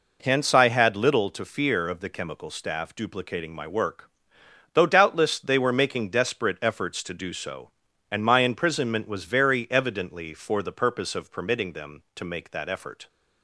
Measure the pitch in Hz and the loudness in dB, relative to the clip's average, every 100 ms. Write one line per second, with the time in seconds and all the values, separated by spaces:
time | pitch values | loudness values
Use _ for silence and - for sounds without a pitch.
0 | _ _ 131 135 - 139 123 123 117 101 | _ _ 0 2 6 6 6 6 2 4
1 | 123 120 101 - 95 - 143 101 85 90 | 2 4 0 -6 -10 -4 0 0 -2 -6
2 | 92 - 85 73 78 - - 80 82 - | -8 -8 -8 -8 -12 -10 -6 -6 -8 -8
3 | 107 98 - 90 80 80 78 104 87 - | -10 -10 -8 -8 -8 -12 -6 -2 -2 -4
4 | - _ _ _ - - _ - 170 185 | -20 _ _ _ -20 -20 _ 2 6 6
5 | 202 165 156 - - 135 127 123 139 123 | 6 4 0 0 0 2 4 2 2 0
6 | 104 117 123 - 107 90 117 - 90 - | 0 0 0 0 -4 0 -2 -2 -6 -6
7 | - 85 92 80 - 67 64 _ _ _ | -10 -8 -8 -8 -10 -12 -14 _ _ _
8 | _ 104 110 127 123 117 170 156 120 113 | _ -2 4 4 4 2 -2 0 -2 -2
9 | 104 98 87 127 135 127 113 127 127 98 | -4 -8 -2 0 2 0 0 0 0 -6
10 | 90 87 82 78 - 104 92 - 123 110 | -8 -10 -12 -14 -2 -2 -2 0 0 0
11 | 92 92 80 - 90 120 92 80 73 73 | -6 -8 -8 -8 -4 -2 -4 -8 -14 -18
12 | _ - 90 85 - 82 76 95 69 - | _ -12 -8 -8 -8 -10 -6 -8 -10 -16
13 | - _ _ _ | -20 _ _ _